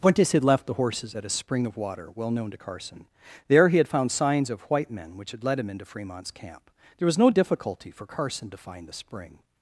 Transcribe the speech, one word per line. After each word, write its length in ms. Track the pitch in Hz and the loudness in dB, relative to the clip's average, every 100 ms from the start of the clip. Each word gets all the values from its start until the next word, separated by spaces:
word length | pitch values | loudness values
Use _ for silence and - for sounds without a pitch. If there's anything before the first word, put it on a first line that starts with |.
Fuentes 300 | 190 190 180 | 4 4 4
had 120 | 160 | 4
left 220 | 135 135 | 4 2
the 80 | - | 0
horses 400 | 120 123 107 110 | -4 -2 -4 -10
at 120 | 107 | -12
a 40 | 101 | -8
spring 380 | - - 127 120 | -8 -4 -4 -4
of 100 | 107 | -4
water, 320 | 101 92 82 | -8 -8 -14
well 160 | 110 113 | -10 -4
known 180 | 117 107 | -4 -6
to 80 | |
Carson. 500 | 98 - 90 - - - _ - - _ | -12 -14 -12 -14 -18 -20 _ -20 -20 _
There 180 | 143 180 | 8 8
he 80 | |
had 120 | 170 147 | 6 2
found 240 | 147 127 | 0 0
signs 360 | - 143 143 131 | 0 2 2 -2
of 120 | 107 | -6
white 280 | - 147 - | -2 -2 -2
men 280 | 107 80 92 | -10 -12 -14
which 140 | 101 | -14
had 120 | 117 | -8
led 160 | 123 135 | -4 -4
him 100 | 104 | -6
into 140 | 98 | -10
Fremont's 480 | 95 107 98 92 92 | -12 -12 -12 -12 -14
camp. 400 | - 92 76 _ _ _ _ | -16 -18 -18 _ _ _ _
There 80 | |
was 120 | 175 160 | 0 6
no 120 | 254 | 6
difficulty 640 | 190 180 - 107 92 92 | 6 2 -2 -4 -10 -14
for 160 | - 104 | -18 -12
Carson 460 | - 139 - 107 | -6 -6 -6 -12
to 60 | 95 | -14
find 300 | - 90 85 | -16 -16 -14
the 60 | |
spring. 460 | - - 104 85 78 _ _ | -16 -14 -14 -16 -20 _ _